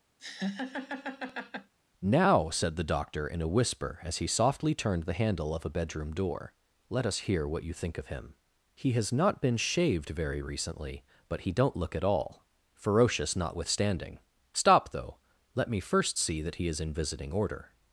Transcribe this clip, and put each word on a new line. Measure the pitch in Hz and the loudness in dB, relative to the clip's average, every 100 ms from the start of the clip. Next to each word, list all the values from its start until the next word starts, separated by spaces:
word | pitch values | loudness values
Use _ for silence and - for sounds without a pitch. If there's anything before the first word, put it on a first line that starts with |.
| _ _ - - 196 - 262 277 262 269 277 254 254 233 - - - _ _ _ | _ _ -16 -4 -4 -4 -6 -6 -8 -8 -8 -10 -10 -10 -12 -14 -14 _ _ _
"Now," | 95 139 190 143 80 | 2 4 6 4 2
said | - 87 80 | 0 0 0
the | |
doctor, | 80 78 73 - 73 | 0 0 0 -4 -2
in | 85 | -2
a | 80 | 2
whisper, | 101 117 - 71 78 | 4 2 -2 -8 -8
as | 78 - | -8 -4
he | 85 | -2
softly | - 120 - 156 | 4 2 2 -2
turned | 156 110 87 | 0 0 0
the | 80 87 | 0 0
handle | 110 82 76 80 | 2 2 -2 -2
of | |
a | 82 | -2
bedroom | 87 82 78 76 | -2 -2 -4 -4
door, | 78 95 69 - _ _ _ _ | -2 -2 -2 -8 _ _ _ _
"let | 123 113 | -2 0
us | - | -2
hear | - 90 73 | 0 0 0
what | 80 | -4
you | 80 | -6
think | 80 87 80 | -4 -4 -6
of | - | -8
him. | 67 60 - _ _ _ - | -10 -10 -20 _ _ _ -2
He | 139 | 2
has | 120 104 | 2 2
not | 123 196 - | 2 2 2
been | 135 117 | 0 2
shaved | - - 170 87 78 | 0 2 2 2 -2
very | 85 76 73 | -4 -2 -4
recently, | 69 71 - - 71 69 _ _ _ | -6 -6 -6 -6 -8 -8 _ _ _
but | 82 | -4
he | 98 | 0
don't | 87 131 - | 2 2 2
look | 82 82 | -4 0
at | |
all | 90 92 - - _ _ _ | 2 2 -2 -10 _ _ _
ferocious | _ 107 104 120 - 78 - | _ 2 6 6 4 -2 0
notwithstanding. | 82 87 80 - 104 87 71 - _ _ _ | -2 -2 -4 0 0 0 -4 -12 _ _ _
Stop, | - - 180 - | 2 6 6 6
though! | 73 - - _ _ _ - | -8 -8 -14 _ _ _ -2
Let | - | 0
me | 104 | -2
first | - 190 - - | 2 2 2 -2
see | - 78 | -2 -2
that | 78 | -4
he | - 87 | -2 -2
is | 80 | 0
in | 78 | -2
visiting | 76 76 65 69 | -2 -4 -4 -4
order." | 90 101 - - _ _ | -2 -2 -4 -12 _ _